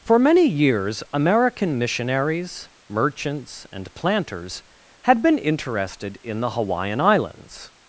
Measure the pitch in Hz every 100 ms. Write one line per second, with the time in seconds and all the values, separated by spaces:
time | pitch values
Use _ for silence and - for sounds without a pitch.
0 | - 233 269 339 311 147 147 110 98 107
1 | - 143 156 220 247 - 185 127 120 -
2 | 123 135 143 165 180 - - _ _ 104
3 | 143 - 147 143 - - - 98 95 -
4 | 170 208 160 92 90 - - _ _ _
5 | - 247 320 311 151 156 - 110 95 -
6 | 101 101 117 110 120 113 104 87 98 110
7 | 180 202 92 - - - - _